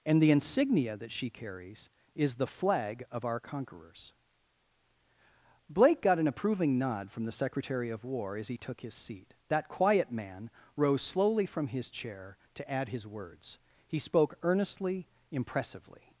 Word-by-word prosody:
And 155 +1 +6
the 155 -1 +9
insignia 145 - +4
that 115 +2 -12
she 125 - -4
carries 100 -2 -12 0.3
is 145 -6 +1
the 130 0 -1
flag 125 - -1
of 120 -1 -6
our 120 -1 -2
conquerors." 110 - -11 1.6
Blake 270 - +7
got 185 -4 +5
an 155 - +4
approving 165 - +1
nod 110 -7 -2
from 115 0 -6
the 115 - -4
Secretary 130 -1 -3
of 115 -1 -7
War 120 -6 -5
as 110 0 -7
he 125 - -5
took 125 0 -10
his 120 -4 -10
seat. 100 -5 -11
That 155 0 0
quiet 190 -5 +4
man 110 -1 -8 0.3
rose 140 -2 +3
slowly 205 +2 +3
from 160 -5 -4
his 130 -2 -5
chair 100 -6 -10 0.2
to 140 - -10
add 135 -1 -2
his 120 -4 -7
words. 100 -7 -13 0.3
He 155 - -3
spoke 155 +1 +3
earnestly, 185 0 0 0.2
impressively. 130 -5 -5
130 Hz, 160 wpm, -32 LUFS, 110-155 Hz, 1.6 s, the